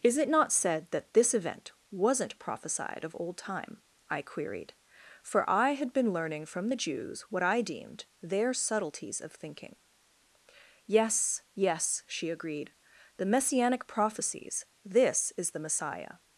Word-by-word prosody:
"Is 240 +3 +5
it 295 -3 +2
not 310 0 +5
said 165 -2 +3
that - - -5
this 235 +2 +7
event 230 - -3 0.2
wasn't 215 +7 +1
prophesied - - -5
of 160 - -8
old 170 +1 -7
time?" 220 +3 -9 0.3
I - - -2
queried, - - -9 0.5
for - - +1
I 260 +4 +5
had 285 -3 -3
been 255 -5 +3
learning 160 -3 -4
from 180 +7 -4
the 265 - 0
Jews 380 +10 -5
what 185 -4 -2
I 215 +7 +4
deemed 175 -9 -9 0.2
their 200 +8 0
subtleties 215 -10 -2
of - - -13
thinking. - - -15 1.1
"Yes, 220 +1 +4
yes," 185 -3 +1
she 170 - -4
agreed, 155 -3 -7 0.4
"the 185 - -3
Messianic 250 +2 +3
prophecies. 215 0 -1 0.2
This - - +4
is 175 - 0
the 165 - -8
Messiah." 155 0 -3
215 Hz, 145 wpm, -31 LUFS, 175-250 Hz, 1.1 s, this